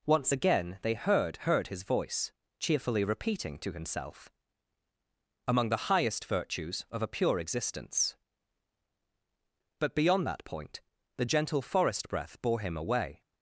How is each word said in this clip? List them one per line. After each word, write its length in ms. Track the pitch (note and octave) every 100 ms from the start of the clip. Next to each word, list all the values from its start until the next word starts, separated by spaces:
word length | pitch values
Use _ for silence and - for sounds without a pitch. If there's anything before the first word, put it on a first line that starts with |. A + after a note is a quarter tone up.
Once 280 | - D3+ -
again 480 | C#3 F#3 B2 F2 F#2+
they 120 | A2+
heard 440 | A2 - F#3+ F2 -
heard 300 | E3 C#3+ F2+
his 160 | F#2
voice, 480 | - A#2+ D#2 - - _ _ _
cheerfully 440 | - D3+ - A2
repeating 560 | G2+ G#2+ A3+ G#3+ E2+ C#2+
to 140 | G2+
himself; 580 | E2 D#2+ - C#2 - - _ _ _ _ _ _ _ _ _ _ _
"Among 220 | - B2 A2+
the 240 | G#2+ -
highest 320 | F#3+ B2 -
virtues 640 | - F#2+ - - D#2+ - -
of 140 | A2+
a 40 | A2
pure 300 | - F3 F#2+
existence" 760 | E2+ B2 - - - - - - _ _ _ _ _ _ _ _ _ _ _ _ _ _ _ _
But 160 | D3
beyond 300 | D#3 D#3+ F#3+
that 200 | C3 D2+
point 340 | - E2 D2+ - _ _ _ -
the 80 |
gentle 400 | - D#3 D3+ D3
forest 460 | - - D3+ - -
breath 300 | F2 D2 -
bore 160 | A#2+ A2+
him 180 | G2+ D#2+
away. 460 | E2+ A#2+ D#2 - _ _